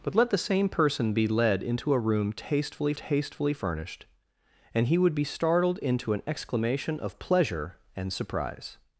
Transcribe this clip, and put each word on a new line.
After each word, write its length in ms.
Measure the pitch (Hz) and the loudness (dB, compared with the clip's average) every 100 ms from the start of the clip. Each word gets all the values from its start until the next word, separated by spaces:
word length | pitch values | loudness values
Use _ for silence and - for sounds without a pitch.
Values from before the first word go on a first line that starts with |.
But 120 | - | 2
let 160 | 185 240 | 2 2
the 60 | 190 | 0
same 320 | - 190 196 | 0 0 0
person 440 | - 151 - 110 | 2 0 2 0
be 140 | 107 107 | 2 2
led 340 | 110 117 98 | 4 4 2
into 320 | 120 120 - | 0 -2 0
a 60 | 131 | 0
room 340 | 110 107 104 | 2 2 0
tastefully 600 | - - 147 147 - 147 | -4 -2 -2 -2 -4 -2
tastefully 600 | 147 - 147 143 - 147 | -2 -2 -2 -2 -2 -2
furnished, 540 | 147 92 80 78 - - _ _ _ _ _ _ | 0 -2 -2 -6 -12 -20 _ _ _ _ _ _
and 120 | 117 120 | 0 2
he 120 | 170 | 4
would 160 | 180 | 4
be 100 | 151 | 2
startled 540 | 143 - 160 175 180 180 | -4 -2 2 2 2 0
into 340 | 135 123 - | -2 -2 0
an 100 | 104 - | -2 -2
exclamation 760 | 156 - 110 117 139 - 156 | -8 -4 -2 0 -2 -4 -6
of 180 | 104 - | -6 -10
pleasure 580 | - 180 143 82 78 - _ - | 0 2 2 -2 -6 -10 _ -6
and 160 | 95 | -6
surprise. 640 | - 107 87 67 - - - _ | -4 -4 -2 -4 -8 -16 -18 _